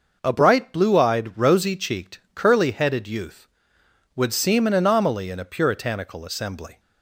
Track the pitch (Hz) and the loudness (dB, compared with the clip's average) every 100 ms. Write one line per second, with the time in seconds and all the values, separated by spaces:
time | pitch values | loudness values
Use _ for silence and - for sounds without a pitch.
0 | _ _ 131 120 156 254 - 160 208 190 | _ _ -4 4 4 4 0 -2 2 4
1 | 120 113 113 101 123 185 190 190 - 101 | 4 0 -4 0 2 4 0 -6 -6 -8
2 | 87 - _ - 208 233 156 - 147 127 | -8 -20 _ -2 2 2 0 0 -2 -2
3 | 104 110 82 - _ _ _ _ _ _ | -6 -10 -10 -16 _ _ _ _ _ _
4 | _ - 123 - 190 226 220 190 185 226 | _ -4 -2 0 0 2 2 2 2 2
5 | 185 104 92 92 90 - 156 104 123 104 | 2 -2 -6 -8 -10 -2 -2 0 -4 -6
6 | 90 87 85 - 104 90 80 - _ _ | -8 -12 -12 -8 -8 -8 -14 -18 _ _